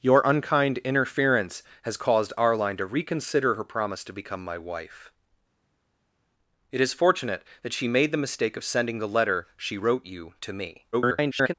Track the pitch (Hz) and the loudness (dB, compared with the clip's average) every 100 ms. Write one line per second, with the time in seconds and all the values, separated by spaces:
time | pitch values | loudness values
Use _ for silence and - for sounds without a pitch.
0 | 127 135 135 147 - 147 139 123 131 135 | 8 6 6 2 2 2 2 0 -2 0
1 | 127 - 135 123 90 - - - - 107 | 0 0 4 2 0 -8 -16 -10 -8 -4
2 | - 110 104 - 117 113 101 98 95 131 | 2 2 2 2 2 2 0 -2 -4 -4
3 | 160 160 - 147 131 110 107 113 107 95 | -4 -6 -2 0 0 -2 -4 -4 -4 -4
4 | - 98 - 95 90 85 85 82 80 - | -10 -12 -10 -10 -8 -8 -8 -10 -10 -18
5 | - _ _ _ _ _ _ _ _ _ | -20 _ _ _ _ _ _ _ _ _
6 | _ _ _ _ _ _ _ 127 131 - | _ _ _ _ _ _ _ 0 0 4
7 | 175 180 120 92 - - 120 - 120 123 | 2 4 -4 -6 -10 -14 -8 -4 0 2
8 | 151 156 135 - 113 - - 123 120 113 | 2 0 -4 -2 -2 -2 -2 0 0 -4
9 | 107 110 107 90 - _ - 101 110 127 | 0 2 2 0 -4 _ -8 -2 0 0
10 | 92 90 82 _ - 98 87 - _ 117 | -2 -14 -14 _ -12 -10 -10 -12 _ 0
11 | 123 - 147 - 139 | 0 0 -2 0 0